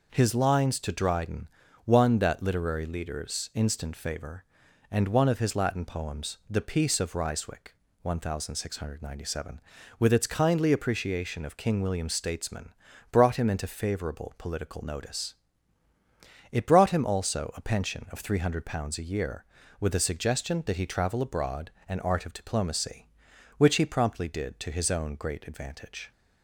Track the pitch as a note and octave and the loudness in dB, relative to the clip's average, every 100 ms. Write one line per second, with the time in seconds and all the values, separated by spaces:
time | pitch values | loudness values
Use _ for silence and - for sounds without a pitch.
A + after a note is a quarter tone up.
0 | _ - A#2+ A#2+ C3 C#3 C3+ - - F2 | _ 2 4 4 4 4 4 0 -4 0
1 | F#2+ E2+ E2+ D#2 D#2 _ _ _ - A#2+ | 2 2 -2 -8 -10 _ _ _ 6 8
2 | A#2+ A2+ F#2 D#2+ F#2+ F2+ E2+ D#2+ D#2+ F2 | 8 6 4 2 0 0 0 -2 -4 -6
3 | E2 D2 - - - A2 A2 - E2 - | -6 -8 -6 -8 -6 0 2 2 -6 -6
4 | E2 D#2+ D2+ F2 _ _ _ _ _ G#2 | -6 -6 -8 -12 _ _ _ _ _ 0
5 | G2 A#2 C3+ A#2 A2+ G2+ F#2 F2+ F2 E2 | 4 4 4 4 0 0 0 -2 -6 -6
6 | D#2 D2 - - - G#2 - D#3 D#3 - | -6 -8 -10 -12 -2 -2 0 0 0 0
7 | F2+ F2 D#2+ D2+ - - - _ _ _ | -2 -2 -2 -4 -8 -16 -20 _ _ _
8 | F2+ E2+ D#2+ D#2 - D2+ E2 - D2+ C#2+ | -4 -2 -2 -6 -6 -8 -8 -10 -10 -10
9 | D2 C#2+ C#2+ D2+ C#2+ C2+ _ - - - | -10 -8 -6 -6 -8 -14 _ -20 -20 2
10 | A#2 A2+ - - D#3+ E3+ D#3 C#3+ - A2+ | 4 4 2 2 4 4 4 2 2 -2
11 | G2 F2+ F2+ - D2 - A#2 G#2 F#2+ F2+ | -2 -4 -4 -6 -8 -4 0 0 0 0
12 | D#2+ - E2 E2+ - - - _ - - | -2 -4 -4 -6 -8 -12 -16 _ -20 -20
13 | _ A#2 B2 A#2+ A2+ G2 F#2 - G#2 G2 | _ 6 6 6 0 0 -4 -4 -2 -2
14 | E2 D2 - - F2+ D#2+ D#2+ - D2+ D2 | -4 -8 -12 -10 -6 -6 -8 -10 -8 -8
15 | - - - _ _ _ _ _ _ _ | -8 -8 -10 _ _ _ _ _ _ _
16 | _ _ - - - B2 - E3+ F#3+ E3+ | _ _ -20 -20 -4 -4 6 6 8 2
17 | B2 G2 - - D#2 - - G#2+ F2+ - | 2 0 0 -4 -6 -8 0 0 0 -6
18 | - - - G2 F2+ E2 - E2 D2+ D#2+ | -12 -12 -2 0 0 -2 -4 -6 -6 -6
19 | E2 G2+ D#2 A1+ _ - - - G2+ F#2+ | -4 -2 -2 -6 _ -20 -20 -2 0 2
20 | - E2+ A2+ B2+ - E3+ D#3 F2+ F#2 - | 0 0 0 0 0 -2 -2 -2 -2 0
21 | F2+ A#2+ C3 E2+ C2+ C#2 D#2+ _ - F#2+ | 0 0 -2 -2 -2 -4 -10 _ -8 -4
22 | F2+ F2+ E2 - - A2+ F2+ D#2 - - | 0 0 -2 -14 -4 -2 0 -2 -6 -10
23 | _ _ _ - - - D3 - D3+ - | _ _ _ -20 -20 4 4 6 0 2
24 | A#2 - E2+ D#2+ C2+ - - D#2 E2 F2 | 0 0 -6 -4 -6 -8 -6 -2 0 0
25 | D#2 D2 E2 C#2+ - D2 C#2 C#2+ - - | -2 -6 -6 -8 -12 -12 -12 -12 -16 -14
26 | - _ _ _ | -16 _ _ _